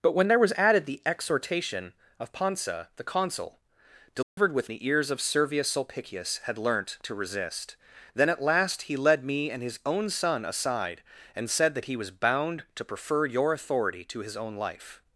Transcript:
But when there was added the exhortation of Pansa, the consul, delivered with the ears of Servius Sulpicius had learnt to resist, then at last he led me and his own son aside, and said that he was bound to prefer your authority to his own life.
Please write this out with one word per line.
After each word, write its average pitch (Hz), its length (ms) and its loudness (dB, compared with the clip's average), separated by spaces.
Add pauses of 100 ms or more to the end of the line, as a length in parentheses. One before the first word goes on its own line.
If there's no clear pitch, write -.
But 170 140 4
when 185 120 4
there 233 120 6
was 214 140 4
added 196 320 6
the 135 200 -8
exhortation 143 880 -2 (260)
of 117 140 -8
Pansa, 98 640 -4
the - 80 -12
consul, - 560 -4 (560)
delivered 180 380 0
with 123 180 0
the 113 180 -10
ears 143 260 2
of 131 100 -2
Servius 147 480 0
Sulpicius 113 760 -4
had 113 160 -4
learnt 110 440 -2
to 117 120 -8
resist, 95 640 -6 (380)
then 143 140 4
at 165 140 0
last 175 400 2
he 147 140 -4
led 143 260 6
me 143 260 -2
and 123 140 -6
his 120 220 -6
own 202 240 0
son 160 360 -2
aside, 95 580 -4 (320)
and - 140 -4
said 160 260 4
that 123 100 -4
he 131 120 -4
was 101 140 -4
bound 143 540 0 (100)
to - 100 -8
prefer 151 400 0
your 135 280 2
authority 104 520 0
to - 160 -8
his 104 160 -8
own 107 200 -8
life. - 440 -8 (140)